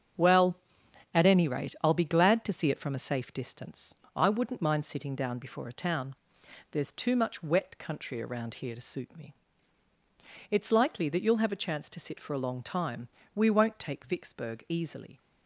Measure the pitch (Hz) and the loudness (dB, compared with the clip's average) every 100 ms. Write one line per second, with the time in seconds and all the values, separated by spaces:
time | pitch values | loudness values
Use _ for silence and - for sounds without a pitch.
0 | _ - 175 185 180 - _ _ _ - | _ 2 6 8 6 2 _ _ _ -20
1 | _ 165 175 190 160 127 - - 156 147 | _ 4 6 6 4 0 -6 0 2 2
2 | 160 165 185 226 - - 143 139 147 131 | 2 4 6 4 0 -2 -2 0 -4 -6
3 | - 139 - - 127 - - - - - | -2 -4 -4 -8 -8 -12 -14 -12 -14 -14
4 | _ - 185 214 233 254 156 151 151 147 | _ 0 0 2 -4 -2 0 0 -2 -8
5 | 143 131 131 123 123 - 127 - 180 156 | -6 -4 -4 -6 -8 -10 -10 -6 -4 -4
6 | 131 135 _ _ - - _ 151 139 - | -6 -12 _ _ -20 -20 _ -4 -4 -2
7 | 240 247 240 - 156 175 - - - 151 | 0 0 0 -4 0 0 0 -14 -10 -8
8 | - 120 120 120 117 - 131 117 - 143 | -6 -6 -6 -6 -6 -8 -8 -8 -6 -8
9 | 123 165 151 _ _ _ _ _ _ _ | -8 -14 -20 _ _ _ _ _ _ _
10 | _ _ - - - 208 - 220 269 - | _ _ -20 -20 -2 -2 4 4 4 0
11 | 156 175 214 226 220 202 - 151 - 165 | -2 0 2 2 2 -2 -4 -6 -6 -12
12 | - - - 143 127 127 - 180 160 117 | -10 -12 -6 -4 -2 -4 -6 -4 -4 -6
13 | 120 _ _ 208 220 208 220 - - 139 | -12 _ _ 2 4 6 2 0 -8 -8
14 | - 180 - - 117 113 - 170 165 - | -6 -6 -6 -8 -8 -8 -4 -4 -4 -8
15 | - - _ _ | -16 -20 _ _